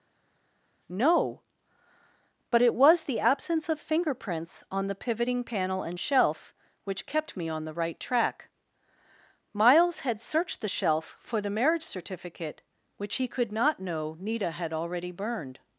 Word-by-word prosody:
"No. 260 - +2 1.1
But 235 -1 +5
it 245 -1 +5
was 320 +5 +7
the 235 -6 -2
absence 310 +6 +1
of 315 -1 0
fingerprints 255 - -3
on 195 +1 -2
the 200 - -3
pivoting 245 +2 -1
panel 190 -4 -2
and 175 +1 -6
shelf 265 +8 +1 0.3
which 195 -1 -3
kept 310 -6 -2
me 170 -2 -3
on 155 -1 -4
the 155 - -7
right 165 0 -3
track. 245 -2 0 1.0
Miles 295 +11 +6
had 235 -5 -2
searched 320 +8 -1
the 210 - -2
shelf 160 -4 0
for 220 -3 -3
the 205 - -3
marriage 305 +10 +2
certificate 175 - -7 0.3
which 205 0 -3
he 255 -1 0
could 240 -4 -2
not 235 +2 +2
know 160 -3 -4
Nita 210 -3 -2
had 165 0 -5
already 175 +2 -3
burned. 185 - -5
210 Hz, 150 wpm, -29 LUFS, 175-265 Hz, 1.1 s, was